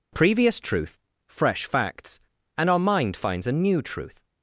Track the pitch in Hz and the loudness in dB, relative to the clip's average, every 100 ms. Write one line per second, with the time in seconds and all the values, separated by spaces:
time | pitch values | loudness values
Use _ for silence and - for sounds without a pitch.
0 | _ - 175 220 240 - - 92 - _ | _ 2 2 4 2 2 -2 -2 -2 _
1 | _ _ _ - 143 104 - 135 101 - | _ _ _ 0 0 0 -4 -2 -2 -6
2 | - - _ _ _ - 170 175 185 196 | -14 -14 _ _ _ -2 2 2 2 0
3 | 113 87 104 90 107 147 190 180 - - | 0 -2 -4 -2 -2 0 0 0 -2 -10
4 | 69 - _ _ | -10 -14 _ _